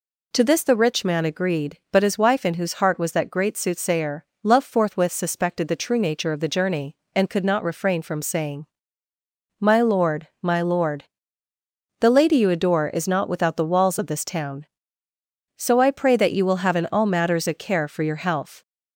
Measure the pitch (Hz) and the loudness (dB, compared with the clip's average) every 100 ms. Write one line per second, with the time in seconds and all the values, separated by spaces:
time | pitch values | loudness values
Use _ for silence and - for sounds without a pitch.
0 | _ _ _ - 240 320 - 226 233 - | _ _ _ 0 2 2 2 2 2 0
1 | 190 170 160 - 180 165 147 - _ 190 | -2 -2 -2 -2 -2 -2 -4 -10 _ 0
2 | 202 202 220 269 180 170 170 - 190 170 | 0 2 2 2 -2 -4 -6 0 0 0
3 | 170 170 - 185 202 - 190 175 - 165 | -2 -2 -4 -4 -4 -4 -6 -4 -2 -2
4 | 151 147 _ _ 208 254 - 233 214 - | -2 -8 _ _ 2 2 2 -2 -2 0
5 | 175 - 175 - 175 - 160 160 - 240 | -2 -2 -6 -4 -4 -4 -4 -4 -2 0
6 | 180 156 165 151 156 185 190 160 139 _ | 0 -2 -4 -4 -4 -2 -2 -4 -6 _
7 | _ 190 190 214 196 208 170 - 196 175 | _ -2 0 0 -2 -2 -4 -4 -2 -2
8 | - 151 - 170 151 143 147 _ _ _ | -4 -6 -4 -4 -6 -8 -14 _ _ _
9 | _ _ _ _ _ _ 202 220 233 196 | _ _ _ _ _ _ 2 4 4 2
10 | 170 151 - _ 175 170 175 175 160 147 | 0 -2 -8 _ -2 0 0 0 0 -4
11 | - _ _ _ _ _ _ _ _ _ | -12 _ _ _ _ _ _ _ _ _
12 | 233 254 320 294 202 170 180 170 151 165 | 4 6 4 4 4 2 2 2 0 -2
13 | 175 185 - 180 170 160 160 180 190 180 | -2 -2 -2 -2 -2 0 0 2 2 0
14 | 170 151 - 170 143 139 147 _ _ _ | -6 -6 -6 -6 -8 -10 -16 _ _ _
15 | _ _ _ _ _ _ - 240 262 269 | _ _ _ _ _ _ 0 4 4 2
16 | 269 240 202 190 185 185 185 175 170 202 | 2 4 2 2 0 0 0 0 0 0
17 | 220 175 170 170 175 151 - 185 147 - | 0 0 0 0 -2 -6 -4 -4 -4 -4
18 | 156 151 180 156 - - _ _ _ | -4 -2 -4 -4 -6 -18 _ _ _